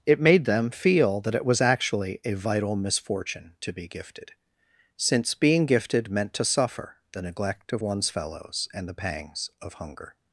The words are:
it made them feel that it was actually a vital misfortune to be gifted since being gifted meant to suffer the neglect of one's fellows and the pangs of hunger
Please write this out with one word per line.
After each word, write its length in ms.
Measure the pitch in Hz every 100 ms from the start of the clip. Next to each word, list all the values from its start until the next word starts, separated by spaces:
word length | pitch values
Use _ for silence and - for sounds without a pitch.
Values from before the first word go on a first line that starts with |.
it 140 | - 147
made 260 | 151 185
them 260 | 120 107 117
feel 500 | - 185 185 113 101
that 140 | 104
it 100 | -
was 160 | 127 120
actually 580 | 123 127 - 104 95 101
a 80 | 123
vital 420 | 98 104 107 101
misfortune 760 | 104 98 - - 98 92 78 82 _
to 100 | -
be 160 | 90 87
gifted 440 | 90 - - - - _ _ _ _ _ -
since 380 | - 123 117
being 300 | - 147 165
gifted 440 | 147 123 - 120 110
meant 240 | 101 104
to 120 | -
suffer 520 | 117 - 127 - - - _
the 100 | 95
neglect 520 | 90 87 98 95 -
of 100 | 113
one's 280 | 104 101 -
fellows 600 | - 78 80 - - -
and 140 | 101 90
the 60 |
pangs 560 | 87 92 78 76 - - _
of 140 | -
hunger 400 | - 78 69 - _ _